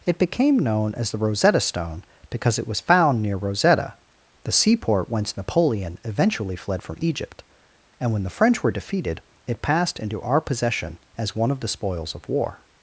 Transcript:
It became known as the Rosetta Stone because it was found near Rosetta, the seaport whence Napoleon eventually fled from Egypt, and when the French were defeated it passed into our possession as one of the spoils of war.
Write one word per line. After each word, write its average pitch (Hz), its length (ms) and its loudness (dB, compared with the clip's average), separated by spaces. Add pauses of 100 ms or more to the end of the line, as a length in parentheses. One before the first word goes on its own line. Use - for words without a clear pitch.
It 170 120 0
became 269 400 2
known 107 380 2
as 113 160 -4
the - 100 -4
Rosetta 110 420 2
Stone 82 440 -6 (260)
because 117 280 0
it - 80 -4
was 110 140 -4
found 156 400 4
near 101 160 0
Rosetta, 101 580 2 (500)
the - 80 -4
seaport 113 560 2
whence 110 280 -4
Napoleon 107 680 0
eventually 107 520 0
fled 92 260 -4
from - 180 -10
Egypt, - 420 -4 (560)
and 120 140 0
when 104 100 0
the 92 80 -2
French 233 320 4
were 120 80 4
defeated 101 500 -4 (260)
it 117 160 -4
passed 170 360 0
into 104 220 -6
our 131 200 2
possession 117 580 -4 (180)
as 110 180 -6
one 113 160 0
of 135 100 -4
the 113 80 -6
spoils 87 460 -6
of - 140 -12
war. 123 320 -4 (220)